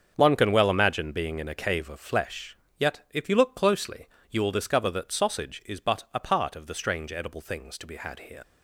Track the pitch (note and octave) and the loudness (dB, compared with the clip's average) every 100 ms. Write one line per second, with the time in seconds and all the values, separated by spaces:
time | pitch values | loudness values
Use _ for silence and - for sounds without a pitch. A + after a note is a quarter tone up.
0 | _ - D3 C#3+ G#2+ G#2+ G2+ F#2+ G2+ F2+ | _ 4 6 6 6 6 6 6 4 2
1 | D#2 D2+ E2 D#2+ D2+ D2+ - E2+ D2+ C#2+ | -4 -4 -4 -4 -8 -6 -2 -2 -4 -14
2 | - A2+ - - - - _ _ C#3+ - | -2 -2 -2 -10 -14 -20 _ _ -2 -2
3 | _ D3+ - G3+ B3+ - G3 G3+ - - | _ -6 2 4 4 4 2 2 -4 -12
4 | - _ _ A2 G2+ G2+ - C3+ G#2 F2+ | -18 _ _ 0 0 0 0 0 0 -4
5 | - - G#3 - D#2 - - G2 - G#2 | -6 -2 -2 -2 -8 -12 -12 -4 -2 -2
6 | - B2 - F#3+ F2 - F2 - - E2+ | -4 -10 0 0 0 -6 -10 -6 -4 -4
7 | D#2 E2 E2 D#2+ - E2 C2+ - D#2+ D#2 | -6 -8 -8 -10 -8 -10 -8 -14 -14 -10
8 | D#2 - - - - _ | -12 -12 -16 -18 -20 _